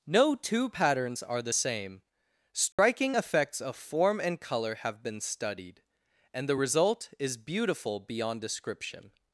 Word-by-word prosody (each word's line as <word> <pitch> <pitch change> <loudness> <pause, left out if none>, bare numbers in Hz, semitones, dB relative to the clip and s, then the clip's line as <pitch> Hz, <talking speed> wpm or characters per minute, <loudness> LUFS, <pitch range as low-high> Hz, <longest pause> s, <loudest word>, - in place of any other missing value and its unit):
No 270 +8 +6
two 240 0 0
patterns 130 - +1
are 120 0 -3
the 115 0 -2
same, 100 -6 0 0.5
striking 245 +5 +4
effects 145 -10 +1
of 130 -3 -6
form 190 +6 +1
and 175 -2 -1
color 115 -4 -3
have 115 0 -6
been 110 -2 -7
studied, 95 -4 -5 0.5
and 130 +2 -4
the 140 -1 +2
result 160 - +2
is 135 -3 -2
beautiful 155 - -2
beyond 115 +2 -4
description. 110 - -7
135 Hz, 140 wpm, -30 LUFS, -, 0.5 s, No